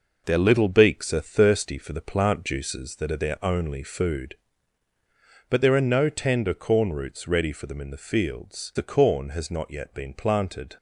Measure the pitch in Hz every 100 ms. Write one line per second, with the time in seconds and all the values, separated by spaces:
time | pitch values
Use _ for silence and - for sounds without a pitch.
0 | _ _ - 85 98 117 104 95 107 -
1 | - 80 - - 104 101 - 69 - 76
2 | - 98 101 87 87 69 67 67 65 -
3 | 76 76 76 - 95 87 80 69 67 -
4 | 90 71 65 - _ _ _ _ _ _
5 | _ _ _ - _ 123 135 135 131 123
6 | 151 - 139 123 95 85 - 110 107 73
7 | 67 - - 87 80 71 69 71 69 69
8 | - 110 82 60 - - - - - -
9 | 135 71 69 76 76 82 - 73 - -
10 | 69 71 110 104 95 - 69 -